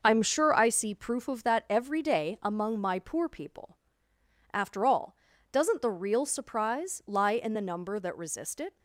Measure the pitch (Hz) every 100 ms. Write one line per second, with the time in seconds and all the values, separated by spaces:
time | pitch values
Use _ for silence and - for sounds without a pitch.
0 | 214 220 214 - 311 - 233 - 214 202
1 | - 240 262 247 240 226 - 208 262 311
2 | 302 190 156 214 208 214 214 220 196 185
3 | - 320 330 - 147 - - _ _ _
4 | _ _ _ _ _ 202 196 190 247 226
5 | - _ _ _ _ 262 330 392 240 180
6 | 196 226 285 - - 226 214 254 370 -
7 | - 202 202 220 220 214 190 175 180 208
8 | 180 - 165 - - - 349 _